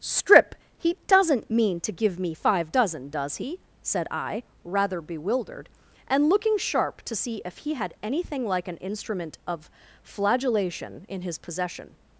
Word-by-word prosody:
"Strip! 405 - +8 0.2
he 335 +1 0
doesn't 340 - +5
mean 220 -6 +2
to 215 - -2
give 205 -1 0
me 180 -3 -3
five 165 0 +1
dozen, 165 - +1
does 145 -1 -3
he?" 345 +7 -6 0.2
said - - -1
I, 220 - -4 0.2
rather 190 -1 -1
bewildered, 175 +10 -4 0.4
and 285 +3 +4
looking 425 +3 +4
sharp - - -1
to 230 - -4
see 225 +1 -3
if 180 - -10
he 300 +1 -3
had 195 - -4
anything 270 +1 -3
like 185 -2 -1
an 170 - -7
instrument 190 -3 -6
of 170 -3 -6 0.3
flagellation 205 -5 -1
in 190 -2 -7
his 175 -3 -5
possession. 180 +1 -7
200 Hz, 155 wpm, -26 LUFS, 175-255 Hz, 0.4 s, Strip